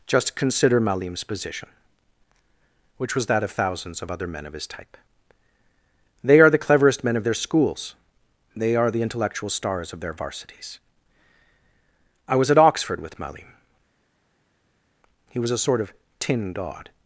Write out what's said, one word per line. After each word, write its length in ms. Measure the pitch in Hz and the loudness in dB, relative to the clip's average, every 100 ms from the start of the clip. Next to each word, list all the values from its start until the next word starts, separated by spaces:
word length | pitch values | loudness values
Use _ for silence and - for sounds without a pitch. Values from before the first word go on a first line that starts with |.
| - | 0
Just 280 | 131 - | 0 0
consider 440 | - 135 - 135 120 | -2 -2 2 4 4
Malim's 440 | 110 95 90 87 | 2 -2 -6 -10
position, 460 | - 101 82 - - _ _ _ _ _ _ _ _ _ _ _ _ _ | -10 -10 -8 -12 -16 _ _ _ _ _ _ _ _ _ _ _ _ _
which 180 | 127 | -4
was 120 | 135 113 | -4 0
that 160 | 110 | 0
of 80 | 104 | 0
thousands 500 | - 95 90 90 82 | -2 -4 -4 -10 -10
of 100 | 87 | -10
other 180 | 87 87 | -8 -8
men 180 | 78 | -8
of 80 | 73 | -10
his 140 | 73 - | -12 -12
type. 300 | - - - _ _ _ _ _ _ _ _ _ _ _ _ | -14 -18 -20 _ _ _ _ _ _ _ _ _ _ _ _
They 160 | 120 147 | 6 8
are 100 | 160 | 8
the 80 | 151 | 6
cleverest 460 | - 147 139 123 | 4 6 6 4
men 120 | 123 | -2
of 80 | 117 | 0
their 100 | 107 | -2
schools; 640 | 110 - 160 120 - - - _ _ _ _ _ | -4 0 2 2 -2 -14 -16 _ _ _ _ _
they 220 | 107 113 117 | -4 0 2
are 140 | 117 | 2
the 100 | 113 | 0
intellectual 480 | 113 117 104 - 104 | -4 -2 -4 -4 -6
stars 420 | - 104 92 82 | -4 -4 -4 -6
of 80 | 87 | -8
their 140 | 85 | -10
Varsities. 640 | 80 71 - - - - - _ _ _ _ _ _ _ _ _ _ _ _ _ _ - | -8 -10 -10 -18 -18 -18 -18 _ _ _ _ _ _ _ _ _ _ _ _ _ _ -2
I 80 | 131 | 0
was 120 | 131 | 4
at 80 | 147 | 6
Oxford 440 | 156 - - 87 | 6 4 -6 -6
with 180 | 78 - | -8 -10
Malim. 360 | 71 - - _ _ _ _ _ _ _ _ _ _ _ _ _ _ _ _ _ _ | -12 -12 -20 _ _ _ _ _ _ _ _ _ _ _ _ _ _ _ _ _ _
He 80 | 123 | -4
was 120 | 117 | -2
a 60 | 120 | 0
sort 240 | - 123 | 0 0
of 140 | 101 _ _ _ | -2 _ _ _
tin 340 | - 123 98 | -2 -2 -2
god. 380 | 90 87 69 - _ | -6 -8 -10 -18 _